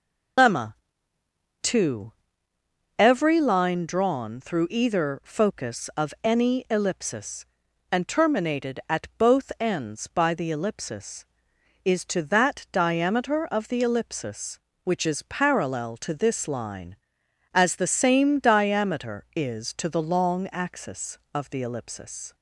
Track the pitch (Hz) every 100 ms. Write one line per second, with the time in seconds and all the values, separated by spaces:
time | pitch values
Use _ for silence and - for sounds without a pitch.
0 | _ _ _ - 254 160 110 - _ _
1 | _ _ _ _ _ _ - 233 165 113
2 | 107 _ _ _ _ _ _ _ _ -
3 | 220 254 302 330 269 185 180 175 170 180
4 | 190 139 110 120 - 175 170 233 247 202
5 | 147 139 - - 208 - 123 117 - -
6 | 151 - 226 233 240 254 - 214 202 -
7 | - 110 - - - _ _ _ _ 185
8 | 175 - 320 269 165 139 135 131 - 160
9 | - _ 226 269 - - 226 175 110 107
10 | - - 165 170 165 151 196 - - 104
11 | - - - _ _ _ _ _ 190 180
12 | - 185 147 208 262 - - 190 170 170
13 | 170 233 247 302 320 214 220 240 240 233
14 | 220 - 104 101 - - _ _ - 175
15 | 165 147 - - 285 254 139 127 117 117
16 | - 151 220 220 - 135 110 98 87 92
17 | _ _ _ _ _ 180 180 - 180 -
18 | 254 262 285 285 247 214 208 202 202 151
19 | 120 101 _ 170 135 113 113 - 170 165
20 | 156 180 180 180 190 - 180 - - 92
21 | - - _ 147 139 135 123 120 - -
22 | - - - _